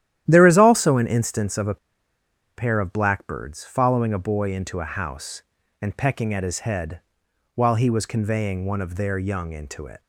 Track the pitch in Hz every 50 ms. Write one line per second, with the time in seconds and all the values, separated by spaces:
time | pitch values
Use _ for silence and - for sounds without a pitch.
0 | _ _ _ _ _ - 156 175 180 180 165 190 214 226 233 - - 160 135 123
1 | 117 - 113 120 113 - - 110 107 95 - 107 101 104 98 _ _ _ _ _
2 | _ _ _ _ _ _ _ _ _ _ _ - 120 120 113 107 101 90 _ 107
3 | 104 101 98 - - - 76 60 58 71 78 - - - - 131 127 127 127 123
4 | 117 113 107 95 90 107 104 104 104 98 95 95 92 - - 90 82 82 - 101
5 | 90 76 65 67 - - - - _ _ _ _ _ _ _ _ 107 101 - -
6 | 135 139 - - 120 107 104 98 92 90 85 - - 117 107 90 82 80 85 -
7 | _ _ _ _ _ _ _ _ _ _ _ - 120 120 117 110 131 123 113 110
8 | - - - 113 104 101 110 110 107 101 95 92 92 98 101 101 95 87 87 92
9 | 101 101 98 95 95 101 101 92 85 82 80 76 73 69 - - 76 64 53 -
10 | _